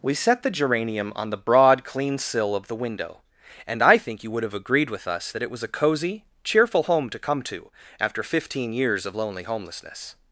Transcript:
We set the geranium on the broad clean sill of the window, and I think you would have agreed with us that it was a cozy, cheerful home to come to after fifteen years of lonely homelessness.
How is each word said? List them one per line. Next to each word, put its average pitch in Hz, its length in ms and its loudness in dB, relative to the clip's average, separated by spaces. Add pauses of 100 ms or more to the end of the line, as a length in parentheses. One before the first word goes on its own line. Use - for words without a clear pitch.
We 139 120 0
set 240 260 2
the 269 80 -2
geranium 113 640 -2
on 110 140 -6
the 104 80 -4
broad 131 460 6
clean 139 340 -4
sill 107 380 -2
of 98 120 -4
the 117 80 -6
window, 104 440 -8 (480)
and 117 160 0
I 196 160 8
think 110 240 -8
you 110 80 -8
would 113 100 -2
have 107 120 -4
agreed 127 360 0
with 101 180 -8
us 87 240 -6
that 117 140 -6
it 120 80 -6
was 117 100 -10
a 113 60 -6
cozy, 156 560 -2 (220)
cheerful 220 380 4
home 156 260 2
to 107 100 -10
come 143 240 -2
to - 260 -12 (300)
after 110 240 -2
fifteen 135 480 -2
years 113 340 0
of 98 120 -6
lonely 104 260 -4
homelessness. 90 720 -10 (180)